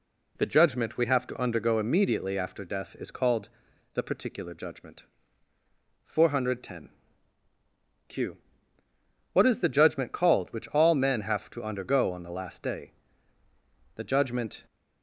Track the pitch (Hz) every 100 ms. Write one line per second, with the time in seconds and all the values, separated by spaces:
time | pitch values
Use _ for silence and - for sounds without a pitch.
0 | _ _ _ - 107 147 165 123 113 -
1 | 120 127 - 113 123 113 113 113 107 170
2 | 175 104 92 98 92 - 95 98 92 -
3 | 92 - 127 117 - _ _ _ _ -
4 | - - 120 - 87 85 92 82 82 80
5 | _ _ _ _ _ _ _ _ _ _
6 | _ - 160 139 127 123 - 87 73 _
7 | _ _ _ _ _ _ _ _ _ _
8 | _ - 113 85 _ _ _ _ _ _
9 | _ _ _ 180 240 226 165 135 156 -
10 | 127 - 180 113 90 113 - 147 165 156
11 | 135 120 104 104 - - 107 101 92 135
12 | 104 90 87 90 90 - 135 92 71 _
13 | _ _ _ _ _ _ _ _ _ -
14 | 110 135 131 123 113 - - _ _ _